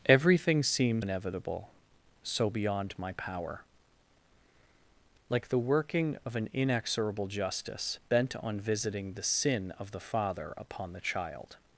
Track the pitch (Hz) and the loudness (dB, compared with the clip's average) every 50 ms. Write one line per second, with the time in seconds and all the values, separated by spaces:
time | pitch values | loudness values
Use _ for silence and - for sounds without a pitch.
0 | - - 135 135 151 180 180 160 - 170 160 151 139 - - - 131 120 113 113 | 10 8 8 8 8 6 6 6 6 4 4 4 4 2 2 2 2 4 4 2
1 | 110 98 95 92 101 95 92 90 - 87 87 90 101 - - - _ _ - _ | 0 -2 -4 -2 -2 -4 -6 -4 -6 -6 -6 -6 -8 -14 -20 -20 _ _ -20 _
2 | _ - _ _ - - - - 117 107 110 107 101 104 101 98 98 95 - - | _ -20 _ _ -10 -8 -2 0 0 0 0 0 0 0 0 -2 -4 -6 -6 -6
3 | 90 92 90 - - - 92 90 85 78 - - - _ _ - _ _ _ _ | -8 -6 -6 -8 -8 -6 -6 -6 -6 -6 -8 -10 -14 _ _ -20 _ _ _ _
4 | _ _ _ _ _ _ _ _ _ _ _ _ - _ _ _ _ _ _ _ | _ _ _ _ _ _ _ _ _ _ _ _ -20 _ _ _ _ _ _ _
5 | _ _ _ _ _ _ 123 120 - - - 123 120 127 143 156 156 - - 170 | _ _ _ _ _ _ -2 -2 0 2 0 0 4 4 2 2 2 0 0 0
6 | 160 156 143 - - 127 113 113 110 - - 131 135 135 127 117 - - - - | 0 0 -2 -4 -8 -4 -2 -2 -2 -2 0 0 2 2 2 0 0 -2 -2 0
7 | 110 107 101 104 101 95 101 101 98 92 - - - - 107 - - - - - | 0 0 0 -2 -4 -2 -2 -2 -2 -2 -2 -4 -6 -8 -8 -6 -6 -8 -8 -10
8 | _ - 120 120 127 131 - - - 113 107 101 101 110 110 107 110 107 101 101 | _ 4 4 4 4 2 -4 -6 -4 -4 -4 -2 0 0 0 0 0 -2 -4 -4
9 | 98 98 95 107 - - - - - 147 131 107 95 92 - - 101 101 - 95 | -6 -6 -8 -4 -2 0 0 2 2 2 0 0 -2 -4 -6 -8 -10 -10 -10 -12
10 | - - - 113 104 98 90 - 76 78 - - - _ - - 98 87 87 95 | -8 -2 -2 0 0 0 -2 -4 -6 -8 -8 -12 -12 _ -8 -8 -8 -8 -8 -6
11 | - - - 101 87 82 73 - - - - - _ _ _ | -6 -4 -2 -2 -4 -4 -8 -12 -14 -16 -18 -20 _ _ _